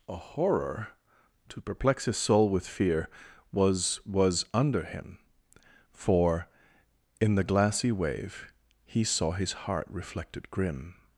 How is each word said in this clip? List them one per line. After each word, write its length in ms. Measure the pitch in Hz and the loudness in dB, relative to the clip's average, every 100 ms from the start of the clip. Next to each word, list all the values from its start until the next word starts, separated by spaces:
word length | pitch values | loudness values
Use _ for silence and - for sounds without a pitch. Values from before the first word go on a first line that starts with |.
| - | -10
a 80 | |
horror, 720 | 90 - - 190 113 69 71 110 _ _ _ _ _ _ | -12 -10 -2 2 2 0 -6 -10 _ _ _ _ _ _
to 120 | - | -12
perplex 440 | - 98 131 135 | -10 -2 0 0
His 120 | - 107 | -2 -2
soul 320 | - 107 107 | 4 4 6
with 180 | 95 - | 2 -2
fear, 420 | - 95 80 - - - - _ | 0 2 2 -2 -14 -20 -20 _
was 480 | 101 98 92 85 - | 2 2 2 -2 -6
was 400 | - 95 95 85 - | -2 2 4 2 -2
under 300 | 110 147 110 | 0 2 0
him; 360 | 78 - - 85 _ _ _ - _ _ _ | -4 -10 -12 -20 _ _ _ -20 _ _ _
for, 560 | - - 90 85 82 - _ _ _ _ _ _ _ | -6 2 4 4 0 -4 _ _ _ _ _ _ _
in 160 | 110 | 2
the 80 | 98 | 2
glassy 480 | 90 98 104 107 123 | 4 4 2 2 -2
wave, 600 | 101 80 60 95 - - _ _ _ | 0 -2 -4 -8 -12 -18 _ _ _
He 180 | _ 113 | _ -2
saw 300 | 107 - 82 | 0 0 -2
his 340 | 87 92 - - | 0 -4 -4 -4
heart 200 | 85 - | -4 -4
reflected 600 | 90 - - - - - | -10 -8 -10 -10 -14 -8
grim! 440 | - 95 69 85 - _ | -2 -2 -2 -12 -18 _